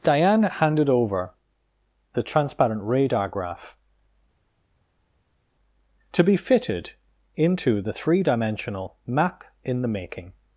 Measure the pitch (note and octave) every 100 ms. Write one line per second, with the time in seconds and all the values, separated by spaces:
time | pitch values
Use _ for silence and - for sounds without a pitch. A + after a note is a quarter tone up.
0 | - C#3+ F3+ A3 G#3 - D#3 D3+ C#3+ B2
1 | A2+ F#2+ F#2 _ _ _ _ _ _ _
2 | _ - - D#3 C#3+ - B2 G#2+ G2+ B2+
3 | C3+ A#2+ G2 G2+ F2 F2 - _ _ _
4 | _ _ _ _ _ _ _ _ _ _
5 | _ _ _ _ _ _ _ _ _ _
6 | _ - F3 G3 - B3+ - F#2 - -
7 | _ _ _ - E3 F3+ C#3 G#2 G#2 -
8 | - F3+ E3 A#2+ A2 G#2+ - G2 F#2+ _
9 | - C3 F3 - - _ - B2+ B2 G#2
10 | F2+ - F2+ _ _